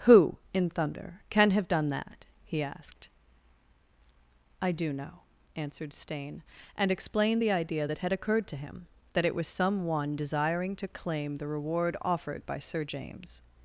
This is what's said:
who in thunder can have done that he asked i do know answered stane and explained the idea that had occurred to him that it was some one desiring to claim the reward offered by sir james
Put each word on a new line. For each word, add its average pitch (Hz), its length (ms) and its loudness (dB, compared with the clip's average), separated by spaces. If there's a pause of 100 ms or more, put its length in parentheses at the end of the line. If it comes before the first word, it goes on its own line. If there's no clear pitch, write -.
who 220 320 10 (160)
in 180 160 2
thunder 160 600 -4
can 214 220 6
have 190 160 2
done 156 220 2
that - 360 -8 (180)
he 151 200 -4
asked - 460 -12 (1500)
i 185 100 0
do 160 200 -2
know 147 300 -8 (340)
answered 147 380 -8
stane 147 500 -10 (340)
and 196 120 2
explained 214 540 2
the 214 100 2
idea 165 360 0
that 151 140 -4
had 180 120 0
occurred 214 360 0
to 156 80 -8
him 151 320 -12 (260)
that 170 120 2
it 165 80 2
was 165 140 -2
some 190 380 0
one 147 300 -2
desiring 160 600 -2
to 196 120 -8
claim 147 500 -6
the 147 100 -6
reward 165 540 -2
offered 160 440 -4
by 139 120 -6
sir 156 260 -6
james - 580 -12 (220)